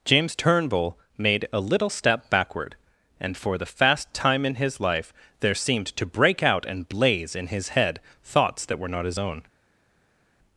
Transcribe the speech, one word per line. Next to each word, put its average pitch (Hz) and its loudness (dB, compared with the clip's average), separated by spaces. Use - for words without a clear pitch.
James 156 4
Turnbull 123 0
made 104 0
a 107 0
little 170 0
step - 0
backward, 87 -2
and 92 -6
for 95 -2
the 85 -4
fast - 0
time 135 0
in 135 -2
his 135 -4
life 87 -2
there 101 2
seemed 110 -2
to - -6
break 139 2
out 110 2
and 92 -8
blaze 98 0
in 90 -6
his 95 -6
head 101 0
thoughts - 0
that 85 -4
were 90 -6
not 87 -2
his 90 -4
own. 85 -4